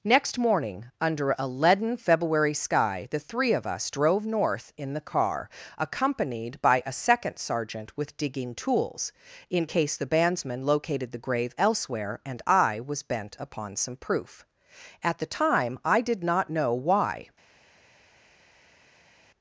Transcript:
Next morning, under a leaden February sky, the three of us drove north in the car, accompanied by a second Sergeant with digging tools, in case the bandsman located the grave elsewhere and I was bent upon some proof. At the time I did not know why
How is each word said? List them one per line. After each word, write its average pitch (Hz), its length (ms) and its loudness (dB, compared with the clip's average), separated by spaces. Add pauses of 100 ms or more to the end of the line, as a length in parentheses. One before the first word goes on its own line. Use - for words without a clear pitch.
Next 247 360 2
morning, 123 500 0 (100)
under 147 380 0
a 135 100 -4
leaden 185 480 4
February 160 600 2
sky, 107 560 0
the 151 80 -2
three 240 340 0
of 120 140 0
us 95 240 -4
drove 170 340 2
north 175 500 -2
in 139 180 -8
the 151 140 -8
car, 95 400 0 (300)
accompanied 135 840 -4
by 131 280 4
a 131 60 -6
second - 440 0
Sergeant 113 580 -6
with 147 220 -6
digging 131 380 -4
tools, - 580 -2 (380)
in 170 160 0
case 151 320 0
the 139 100 -4
bandsman 156 560 0
located 139 480 0
the 120 140 -10
grave 123 320 0
elsewhere 117 680 0
and 127 220 -8
I 143 320 4
was 139 240 -6
bent 107 380 -6
upon 107 340 -8
some 127 220 -6
proof. - 480 -4 (580)
At 170 160 -2
the 156 80 -4
time 160 580 0
I 190 160 4
did 226 220 -2
not 170 260 0
know 147 240 0
why 127 580 0 (2000)